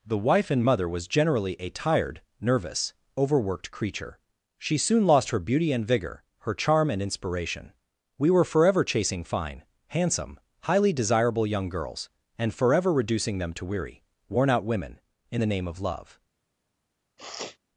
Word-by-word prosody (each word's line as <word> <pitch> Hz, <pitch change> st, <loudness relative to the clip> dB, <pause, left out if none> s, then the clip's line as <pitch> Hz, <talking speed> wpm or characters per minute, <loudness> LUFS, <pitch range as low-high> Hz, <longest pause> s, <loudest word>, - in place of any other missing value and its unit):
"The 110 Hz, 0 st, -2 dB
'wife 155 Hz, -, +3 dB
and 125 Hz, -6 st, +2 dB
mother' 120 Hz, -10 st, +3 dB
was 85 Hz, 0 st, -6 dB
generally 120 Hz, -, +1 dB
a 90 Hz, 0 st, -7 dB
tired, -, -, -1 dB, 0.2 s
nervous, 125 Hz, +3 st, 0 dB, 0.2 s
overworked 135 Hz, -, 0 dB
creature. -, -, -7 dB, 0.4 s
She 155 Hz, -, -1 dB
soon 220 Hz, -, +3 dB
lost 145 Hz, -7 st, +6 dB
her 115 Hz, -5 st, -1 dB
beauty 145 Hz, -, +1 dB
and 115 Hz, -5 st, -2 dB
vigor, 125 Hz, -7 st, -1 dB, 0.2 s
her -, -, -4 dB
charm 155 Hz, 0 st, +3 dB
and 100 Hz, -8 st, -2 dB
inspiration. 90 Hz, -3 st, -5 dB, 0.4 s
We 150 Hz, +6 st, +3 dB
were 180 Hz, -2 st, +6 dB
forever 170 Hz, +2 st, +5 dB
chasing 95 Hz, -9 st, -1 dB
fine, -, -, -6 dB, 0.2 s
handsome, 170 Hz, +1 st, -1 dB, 0.2 s
highly 200 Hz, +4 st, +3 dB
desirable 115 Hz, -, +2 dB
young 100 Hz, -3 st, -2 dB
girls, -, -, -7 dB, 0.3 s
and 115 Hz, -2 st, -2 dB
forever 155 Hz, -, +3 dB
reducing 115 Hz, -, 0 dB
them 85 Hz, -2 st, -5 dB
to 90 Hz, -, -9 dB
weary; 95 Hz, -1 st, -7 dB, 0.2 s
worn 130 Hz, +3 st, +2 dB
out 120 Hz, -5 st, +3 dB
women, 110 Hz, -4 st, -4 dB, 0.3 s
in 120 Hz, -, -3 dB
the 110 Hz, -2 st, +1 dB
name 95 Hz, -3 st, -2 dB
of 85 Hz, +3 st, -10 dB
love 90 Hz, -5 st, -7 dB
115 Hz, 155 wpm, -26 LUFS, 95-150 Hz, 0.4 s, lost